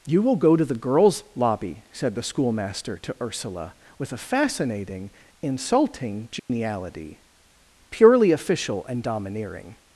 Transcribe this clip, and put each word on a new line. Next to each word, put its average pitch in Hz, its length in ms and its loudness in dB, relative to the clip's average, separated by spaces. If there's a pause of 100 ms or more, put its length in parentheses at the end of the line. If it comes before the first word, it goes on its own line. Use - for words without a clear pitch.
"You 175 180 2
will 254 140 4
go 160 180 6
to 160 100 2
the 131 100 -4
girls' 143 480 2 (120)
lobby," 107 560 -2
said 120 240 -4
the 117 80 -6
schoolmaster 110 760 -4
to - 240 -10
Ursula, 92 540 -8 (240)
with 143 120 -8
a 123 60 -10
fascinating, 104 960 -4 (320)
insulting 131 880 -2
geniality, 92 920 -6 (720)
purely 220 400 8
official 147 560 -2
and 123 160 -6
domineering. 104 720 -6 (200)